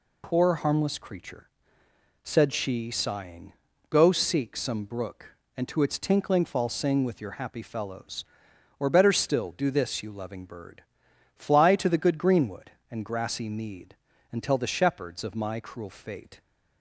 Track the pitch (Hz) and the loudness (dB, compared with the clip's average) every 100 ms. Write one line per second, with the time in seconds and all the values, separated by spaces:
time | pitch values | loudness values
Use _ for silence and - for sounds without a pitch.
0 | _ _ - 170 180 160 151 151 151 - | _ _ -2 2 4 2 2 2 0 -4
1 | - 95 - - _ _ _ _ _ _ | -12 -14 -14 -18 _ _ _ _ _ _
2 | _ _ - 165 143 - - 120 113 - | _ _ 0 4 4 0 -4 -4 -4 -4
3 | - 101 90 85 - _ _ _ _ 151 | -4 -6 -10 -16 -18 _ _ _ _ 6
4 | 170 185 - 156 113 - - 110 101 117 | 6 4 0 -2 -2 -8 -4 -4 -6 -6
5 | 110 - - _ _ - 127 156 143 - | -6 -8 -20 _ _ -8 -4 0 0 -2
6 | - 196 - 185 175 131 120 - 143 139 | 0 0 2 0 2 -2 -4 -2 0 2
7 | 127 110 104 - 123 117 113 117 101 92 | 0 -4 -10 -8 -10 -10 -10 -8 -8 -10
8 | - - - _ _ _ _ _ 139 165 | -14 -14 -14 _ _ _ _ _ 4 6
9 | 202 190 - 131 95 82 139 139 123 - | 6 4 0 -2 -2 -2 0 0 -2 -6
10 | 107 101 92 95 92 90 90 - _ _ | -10 -10 -10 -10 -12 -14 -16 -18 _ _
11 | _ _ _ _ - 147 165 196 180 165 | _ _ _ _ 4 6 6 4 2 2
12 | 180 160 185 185 120 92 - _ _ 113 | 2 2 4 4 2 -4 -18 _ _ -8
13 | 107 113 113 - 110 107 110 92 - - | -4 -4 -4 -6 -6 -6 -8 -10 -16 -20
14 | _ _ _ 117 - 135 120 - 180 - | _ _ _ -8 0 0 0 2 0 0
15 | 87 87 104 110 107 113 - - 101 - | -14 -10 -8 -4 -4 -6 -10 -12 -12 -12
16 | - 98 - - _ _ _ _ | -12 -12 -14 -20 _ _ _ _